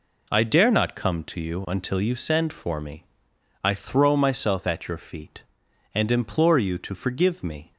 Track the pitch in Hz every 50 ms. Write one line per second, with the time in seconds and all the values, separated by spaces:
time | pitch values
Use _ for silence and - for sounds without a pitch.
0 | _ _ _ _ _ _ - 107 113 113 127 160 202 247 233 135 92 85 - -
1 | - 98 87 85 80 - - 85 82 82 82 92 98 - 92 95 - - 98 95
2 | 101 117 123 - - - 156 160 165 156 - - - 87 80 76 76 73 71 78
3 | _ _ _ _ _ _ _ _ _ _ _ _ - 98 101 - - - - 135
4 | 143 143 147 143 139 135 131 - - 107 98 90 - 92 85 - - - 85 82
5 | - - - 80 78 - _ - - _ _ _ _ _ _ _ _ _ _ 107
6 | 110 107 120 120 120 - - - 160 170 165 139 104 95 90 90 - - 101 -
7 | - 127 127 135 175 185 170 - - 82 76 73 76 _ _